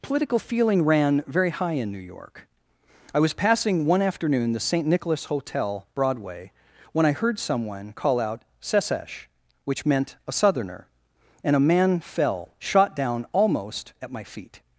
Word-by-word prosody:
Political 280 -4 0
feeling 225 -6 +2
ran 145 -2 +4
very 185 0 +1
high 170 -2 -3
in 115 -7 -3
New 100 - -9
York. 90 -1 -17 0.7
I - - +3
was 155 0 +3
passing 210 -5 +2
one 180 +5 +4
afternoon 145 -11 0
the 115 - -3
Saint 150 +8 0
Nicholas 165 -2 0
Hotel, 100 -8 -4
Broadway, 120 -10 -3 0.4
when 160 0 +3
I 150 - +5
heard 230 +7 -1
someone 105 -3 -4
call 130 +1 0
out 110 0 -4 0.2
"Sesesh" - - -2 0.4
(which 135 +2 -4
meant 135 -2 +1
a - - -8
Southerner), 120 - +1 0.6
and 145 - +2
a 140 0 +4
man 180 +2 +4
fell, - - -3
shot 195 0 +3
down 120 -4 -2
almost 185 - 0
at - - -10
my - - -9
feet. - - -16
150 Hz, 160 wpm, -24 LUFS, 120-185 Hz, 0.7 s, I